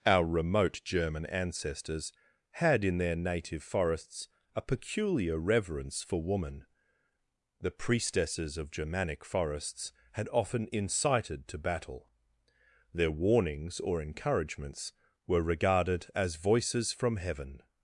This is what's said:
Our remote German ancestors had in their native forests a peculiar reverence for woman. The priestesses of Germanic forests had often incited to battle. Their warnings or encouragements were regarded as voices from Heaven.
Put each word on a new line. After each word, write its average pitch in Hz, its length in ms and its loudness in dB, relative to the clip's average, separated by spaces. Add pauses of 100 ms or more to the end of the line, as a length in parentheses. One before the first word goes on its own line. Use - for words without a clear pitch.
Our 95 200 8
remote 85 580 2
German 80 440 0
ancestors 80 840 -4 (420)
had 147 300 4
in 90 140 2
their 87 180 2
native 85 460 -4
forests - 640 -2 (280)
a 131 60 -2
peculiar 131 760 0
reverence 82 640 0
for 85 240 -2
woman. 82 420 -4 (960)
The 92 120 -2
priestesses 85 840 -2
of 76 140 -6
Germanic 80 560 -4
forests 76 680 -4 (220)
had 110 160 -4
often 113 420 0
incited 104 760 0
to - 80 -10
battle. 78 520 -4 (840)
Their 85 180 4
warnings 82 680 2
or 87 220 0
encouragements 76 920 -4 (340)
were 87 140 4
regarded 87 760 2
as 92 200 0
voices 110 560 2
from 117 260 -2
Heaven. 71 440 -6 (220)